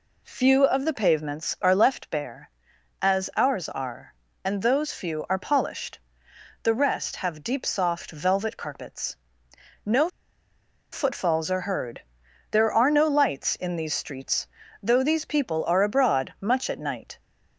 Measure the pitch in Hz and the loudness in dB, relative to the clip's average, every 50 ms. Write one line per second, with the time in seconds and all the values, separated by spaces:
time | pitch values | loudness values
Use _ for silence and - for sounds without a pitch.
0 | _ _ _ _ _ - - - 247 262 269 269 277 - - 269 269 311 277 - | _ _ _ _ _ -20 -4 2 4 6 6 6 6 4 4 0 0 -2 -2 2
1 | 214 180 160 151 156 147 143 156 - - - _ - 185 190 190 220 262 262 - | 2 2 2 2 0 -4 -6 -6 -6 -10 -6 _ 2 2 4 4 4 2 2 -2
2 | - _ - 147 147 123 120 139 - _ _ _ _ _ _ _ _ _ _ _ | -10 _ -6 -6 -6 -6 -12 -16 -20 _ _ _ _ _ _ _ _ _ _ _
3 | - 196 190 190 190 - - - 240 277 277 - - - - 139 135 127 120 127 | 0 2 2 0 -2 -4 0 0 2 2 0 -2 -4 -6 -6 -6 -6 -6 -6 -10
4 | 135 - _ _ _ _ _ _ _ 190 208 196 185 240 262 285 302 - - - | -14 -20 _ _ _ _ _ _ _ -4 -4 0 2 2 2 2 0 -4 -6 -6
5 | - 170 156 156 - - 185 190 - - 294 269 185 - - - - - - _ | -6 -4 -4 -4 -2 -2 -2 -4 0 2 2 2 2 0 -4 -8 -10 -12 -12 _
6 | _ _ _ _ _ _ - - - - - _ _ 233 226 233 285 247 160 196 | _ _ _ _ _ _ -20 -20 -20 -20 -20 _ _ -2 2 2 2 0 0 -2
7 | - - - - - 180 160 151 147 - 262 269 - - - - 180 175 170 170 | -4 -8 -8 -4 -4 -4 -4 -4 -6 -4 -4 -4 -4 -4 -2 0 0 0 0 -2
8 | - - - 147 156 185 190 196 202 220 - - - 156 139 - 131 - _ - | -6 -14 -12 -2 0 2 2 2 0 -4 -6 -6 -10 -10 -8 -8 -12 -12 _ -10
9 | - - - _ _ _ _ _ _ _ - _ - - _ _ _ 208 220 254 | -10 -10 -10 _ _ _ _ _ _ _ -20 _ -20 -20 _ _ _ 0 2 2
10 | 311 359 _ _ _ _ _ _ _ _ _ _ _ _ _ _ _ _ - - | 2 2 _ _ _ _ _ _ _ _ _ _ _ _ _ _ _ _ -6 -2
11 | - 175 - - - 175 160 160 156 170 185 185 - 202 190 151 127 120 120 - | -2 -2 -2 0 0 2 2 2 0 -2 -2 -2 -2 -2 -2 -2 -4 -6 -8 -12
12 | _ _ _ _ _ _ _ _ _ _ - 214 220 220 - 226 247 285 302 294 | _ _ _ _ _ _ _ _ _ _ 2 2 2 4 4 4 4 4 4 4
13 | 311 311 277 294 285 202 139 135 - - - - 185 180 175 165 160 156 - - | 4 4 4 2 2 2 0 -4 -4 -6 -4 -4 -4 -4 -4 -4 -4 -4 -6 -6
14 | - - 143 131 - - - - - _ _ - - - - - - 196 240 262 | -6 -8 -10 -10 -6 -4 -4 -4 -4 _ _ -20 -20 -20 -20 -6 0 2 2 4
15 | 262 294 320 311 - - - 302 262 - 160 160 226 - 175 185 202 208 208 269 | 4 2 0 0 -2 0 0 0 0 2 -2 -2 0 2 2 2 2 2 4 2
16 | 269 208 147 131 135 - - _ 190 208 247 254 - - 147 - 151 147 131 113 | 4 4 2 2 0 -4 -8 _ -2 0 0 0 0 -6 -6 -4 -4 -6 -6 -6
17 | 107 - - _ _ _ _ _ _ _ _ | -10 -16 -18 _ _ _ _ _ _ _ _